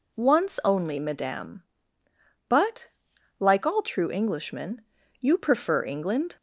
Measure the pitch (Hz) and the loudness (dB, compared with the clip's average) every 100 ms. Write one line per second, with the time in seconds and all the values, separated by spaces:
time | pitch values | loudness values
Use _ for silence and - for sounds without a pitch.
0 | _ - 240 311 381 - 196 196 165 143 | _ 0 4 4 2 0 0 0 -2 -4
1 | 151 147 131 - 82 175 _ _ _ _ | -4 -4 -6 -6 -12 -16 _ _ _ _
2 | _ _ _ _ _ 254 427 - - _ | _ _ _ _ _ 2 2 -4 -20 _
3 | _ _ _ _ 196 196 294 427 427 - | _ _ _ _ 4 4 2 -2 -2 -2
4 | 170 196 220 151 - - 143 247 _ _ | -2 -2 -2 -4 -6 -8 -8 -10 _ _
5 | _ _ 254 349 - 254 - 147 - 143 | _ _ 0 2 2 0 2 0 0 -4
6 | 165 240 339 - | -2 -2 -4 -8